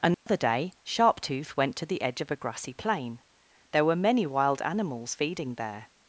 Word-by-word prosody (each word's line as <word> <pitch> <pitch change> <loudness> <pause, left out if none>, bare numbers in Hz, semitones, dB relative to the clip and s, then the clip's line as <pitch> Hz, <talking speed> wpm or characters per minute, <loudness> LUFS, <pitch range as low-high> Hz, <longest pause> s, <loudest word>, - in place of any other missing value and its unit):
Another 185 +5 +3
day 135 +10 +1
Sharptooth 155 - +2
went 135 -2 +2
to - - -5
the 185 - -3
edge 125 +1 -2
of 155 - -6
a - - +1
grassy 135 -1 -7
plain. 125 - -3 0.5
There 150 0 +5
were 165 +1 +4
many 215 +5 +4
wild 140 -1 +2
animals 135 - -2
feeding 150 -5 -3
there. 110 -2 -8
150 Hz, 180 wpm, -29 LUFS, 125-180 Hz, 0.5 s, There